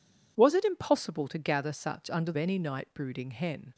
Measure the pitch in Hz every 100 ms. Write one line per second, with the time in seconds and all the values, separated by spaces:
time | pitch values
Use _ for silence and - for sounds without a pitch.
0 | _ _ _ - 262 349 415 359 - 294
1 | - 160 139 165 151 143 147 147 156 -
2 | - 170 165 160 170 190 160 135 - -
3 | 135 127 127 117 170 147 -